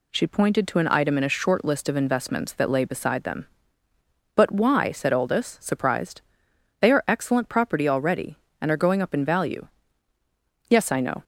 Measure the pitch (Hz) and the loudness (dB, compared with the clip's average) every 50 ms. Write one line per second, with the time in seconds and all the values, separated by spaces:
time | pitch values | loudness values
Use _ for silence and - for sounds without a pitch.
0 | _ _ - - 170 165 - - 202 208 202 220 196 - - 175 165 151 - 147 | _ _ -4 -2 -2 -2 2 2 2 2 2 0 -2 0 0 0 0 2 2 2
1 | 147 147 143 139 135 139 - - - 185 185 - - 151 147 143 - - 139 143 | 2 2 2 0 0 -2 -2 -2 0 0 0 0 0 -2 -4 -2 -2 -4 -2 0
2 | 139 131 131 127 - - - - - - - - 139 - 135 131 131 - 135 - | 0 0 0 -2 -2 -4 -6 -6 -6 -8 -4 -2 0 0 2 0 0 -2 -6 -4
3 | - 127 123 131 - 90 - - - _ _ _ _ _ _ _ _ _ _ _ | -4 -2 -2 -2 -6 -8 -10 -10 -12 _ _ _ _ _ _ _ _ _ _ _
4 | _ _ _ _ _ _ _ - 220 - 196 196 226 254 285 214 - - 160 - | _ _ _ _ _ _ _ 4 4 4 4 0 2 2 2 2 0 -2 -4 -2
5 | - 139 127 127 123 - - 214 247 - - - - - 151 - - 131 120 120 | -2 0 0 0 0 0 -2 -2 -2 -6 -16 -16 -8 -8 -6 -2 0 -2 -2 -2
6 | - - - - _ _ _ _ _ _ _ _ _ _ _ _ - 226 277 269 | -4 -8 -12 -20 _ _ _ _ _ _ _ _ _ _ _ _ 4 4 4 4
7 | - - 214 - - - 240 247 220 _ - 233 240 _ - 147 147 147 135 135 | 2 0 -2 -2 -2 -2 -2 -2 -2 _ -2 -2 0 _ 0 0 2 2 0 2
8 | 139 165 185 160 151 - 151 _ _ _ _ _ - 156 156 151 180 180 190 196 | 0 -2 -2 -2 -6 -10 -12 _ _ _ _ _ -2 -2 0 2 2 0 2 0
9 | 190 - - 143 139 147 165 185 170 135 - - - - _ _ _ _ _ _ | -2 -2 -2 -2 0 0 0 0 0 -4 -6 -8 -12 -18 _ _ _ _ _ _
10 | _ _ _ _ _ _ _ _ _ _ _ _ _ _ 233 226 - - 139 131 | _ _ _ _ _ _ _ _ _ _ _ _ _ _ 2 2 4 2 0 0
11 | 127 - - - - | 0 -2 -4 -8 -10